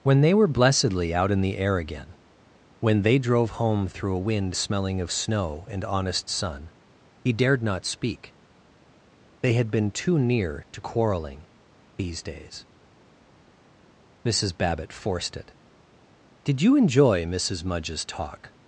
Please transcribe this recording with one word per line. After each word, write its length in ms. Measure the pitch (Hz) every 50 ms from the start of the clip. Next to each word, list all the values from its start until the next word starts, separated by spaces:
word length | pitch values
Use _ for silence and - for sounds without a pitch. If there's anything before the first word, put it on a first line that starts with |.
| _
When 180 | 135 139 139
they 120 | 147 160 190
were 140 | 214 220
blessedly 640 | 170 123 120 123 131 139 - - 113 95 90 87 82 82
out 160 | 87 92 98
in 120 | 101 95
the 160 | 95 95 -
air 200 | - 95 101 98
again, 400 | 90 82 76 78 65 65 - - _ _ _ _ _ _ _ _ _ _ _ _ _
when 240 | - 110 107 104 95
they 160 | 110 127 139
drove 420 | 127 120 123 120 117 110 - -
home 260 | 117 110 107 101 98
through 280 | 90 - - - 98 95
a 100 | 90 92
wind 320 | 110 110 101 98 92 87
smelling 460 | - - - 107 98 95 95 95 92
of 100 | 90 87
snow 560 | - - - - 110 - 92 80 73 76 92 -
and 140 | 101 98
honest 460 | 95 101 98 95 92 92 87 - - -
sun, 420 | - - 107 90 76 69 73 82 _ _ _ _ _ _ _ _ _ _ _
he 80 | 127
dared 320 | 117 104 123 131 139 127 113
not 200 | 107 95 95 -
speak. 480 | - - _ - 117 95 - - - _ _ _ _ _ _ _ _ _ _ _ _ _ _ _ _ _ _ _ _ _ _
They 120 | - 127 113
had 180 | 120 123 110
been 180 | 113 113 107 104
too 260 | - - - 180 180
near 480 | 151 127 120 123 117 95 80 73 71 - _
to 100 | - -
quarreling, 680 | - - - 117 113 110 98 87 78 71 67 71 80 _ _ _ _ _ _ _ _ _ _
these 260 | - 98 87 82 80
days. 420 | - 85 71 71 - - - - - _ _ _ _ _ _ _ _ _ _ _ _ _ _ _ _ _ _ _ _ _ _ _ _ _ _ _ _ _ _ _
Missus 300 | _ 120 104 - 110 98
Babbitt 400 | 87 - 95 87 85 78 80 -
forced 420 | - - - 107 92 85 - - -
it: 180 | - - - _ _ _ _ _ _ _ _ _ _ _ _ _ _ _ _ _ _ _
"Did 160 | - 139 127
you 160 | 160 240 277
enjoy 500 | 302 240 160 113 135 143 123 101 87 82
Missus 380 | 82 90 90 - - 101 82 82
Mudge's 400 | 92 87 85 78 85 82 78 -
talk?" 480 | - - - 85 76 - - - - _ _ _